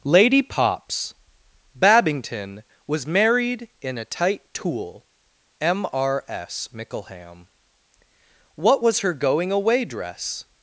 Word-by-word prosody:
Lady 210 - +7
Pops 275 - -2 0.6
Babington 130 - +3 0.2
was 150 -2 -3
married 235 +6 +2
in 130 -3 -6
a 110 - -7
tight 185 - -2
tulle.' - - -6 0.6
M 180 +5 +1
R 135 +1 -1
S. - - -7
MICKLEHAM. 90 -1 -12 1.1
'What 225 - +3
was 230 -2 +3
her 180 -3 0
going 150 +6 0
away 225 +6 +2
dress?' - - -7
175 Hz, 105 wpm, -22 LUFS, 135-225 Hz, 1.1 s, Lady